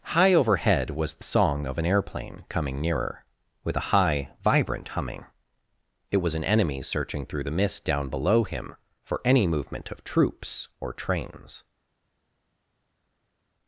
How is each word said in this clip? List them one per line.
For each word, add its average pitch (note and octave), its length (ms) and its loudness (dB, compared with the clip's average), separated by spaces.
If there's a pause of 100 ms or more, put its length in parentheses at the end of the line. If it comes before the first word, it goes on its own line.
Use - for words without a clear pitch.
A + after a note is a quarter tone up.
High F#3 300 4
overhead G#2 560 4
was D2+ 260 0
the - 100 -10
song D2 440 2
of C2+ 120 -4
an D#2+ 80 0
airplane F#2 640 -2
coming C#2 320 -2
nearer, C#2+ 460 -2 (380)
with E2 120 -2
a - 120 -4
high, D#2+ 420 2 (120)
vibrant G#2+ 480 0
humming. B1 360 -6 (880)
It G2+ 60 2
was E2+ 160 0
an D#2+ 120 -2
enemy D#2+ 360 2
searching C#2+ 440 -4
through C#2+ 180 -6
the C#2+ 80 -2
mist F#2+ 320 0
down C#2+ 240 0
below F2 360 2
him A#1+ 320 -8 (280)
for - 220 -4
any B2 220 4
movement C#2+ 420 -2
of - 140 -12
troops - 640 0 (120)
or B1+ 140 -6
trains. - 720 -6 (2000)